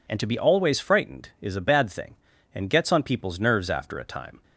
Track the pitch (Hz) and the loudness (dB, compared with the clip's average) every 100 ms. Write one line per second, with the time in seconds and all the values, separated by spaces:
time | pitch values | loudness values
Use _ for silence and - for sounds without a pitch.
0 | - 107 110 117 139 196 175 135 - 196 | -6 -4 -2 2 4 4 2 -2 2 0
1 | 139 65 - _ 101 95 90 147 113 - | 0 -12 -18 _ -6 -4 2 2 2 -6
2 | - - _ _ _ - 98 156 - 170 | -12 -18 _ _ _ -8 0 0 4 0
3 | - 120 95 87 117 110 90 73 - 76 | 2 -2 -2 0 2 2 0 -4 -6 -12
4 | 62 69 57 55 _ | -10 -12 -12 -20 _